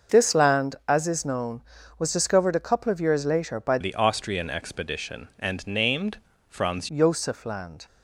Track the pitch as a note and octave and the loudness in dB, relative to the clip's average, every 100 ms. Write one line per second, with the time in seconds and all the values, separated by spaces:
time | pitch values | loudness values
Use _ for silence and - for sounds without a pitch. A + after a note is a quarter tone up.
0 | _ A3 A#3 D#3+ D3 C#3 C3+ - - D3 | _ 6 6 4 4 4 0 -6 0 0
1 | E3 E3 D3 B2+ A#2+ A#2 - - - - | 0 -4 -4 -4 -6 -8 -16 -20 -20 -6
2 | D#3+ F3 - F#3+ F#3 E3 - A#3 A#3 F3 | -4 -2 4 4 4 -2 0 0 0 0
3 | D#3+ D3+ C#3+ D#3+ E3 A2+ - C3 B2+ - | 2 2 2 -2 -2 -6 0 0 0 2
4 | A2 - - F#2+ E2 D#2 - - D2+ D#2 | 2 2 -4 -4 -4 -6 -8 -10 -6 -8
5 | - A#1 - - F#2+ F#2 - G#2 A2+ C3+ | -8 -12 -16 -8 -6 -4 -4 0 0 0
6 | G#3 - _ _ _ - F2+ F2+ - D3 | -6 -8 _ _ _ -4 -2 -2 -6 2
7 | D#3+ E3 - A#2 A#2 G2+ F2 D#2 - _ | 2 2 -6 -8 -8 -10 -12 -16 -20 _